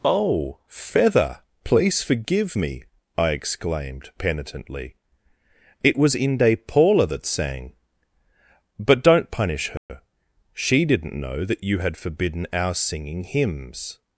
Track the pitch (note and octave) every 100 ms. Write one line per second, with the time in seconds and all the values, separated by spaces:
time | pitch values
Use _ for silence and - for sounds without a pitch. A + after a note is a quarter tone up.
0 | C#3+ F#3 G#3 F#2 C#2 - _ - - -
1 | A3+ E3 C#2+ - _ _ - B2+ F#3+ -
2 | - B2 A2+ F#3+ G3+ G#2+ D#2 B1+ - _
3 | _ - E2 D2 - - F2 D#2 C#2 C2+
4 | - _ F2+ D#2 C#2 C#2 - C#2 B1+ _
5 | _ _ _ _ _ _ _ _ C#3 -
6 | D3 - C3+ C3 A#2+ A2+ - D3 E3+ G3+
7 | F2 D#2 - - D2 C2 B1+ _ _ _
8 | _ _ _ _ _ _ _ - G#2+ C3+
9 | E3 E3 - - G2 D2 - - _ C2+
10 | _ _ _ _ _ - - C3 D#3+ G#2+
11 | D#2+ C#2+ C2 C2+ F#2+ A#2 G2 G2 F2+ E2
12 | F2+ D#2 F2+ E2 F2 F2+ F2+ F2 - D#2+
13 | D2 E2+ F2+ C#3+ B2+ D2 B1+ - - -
14 | _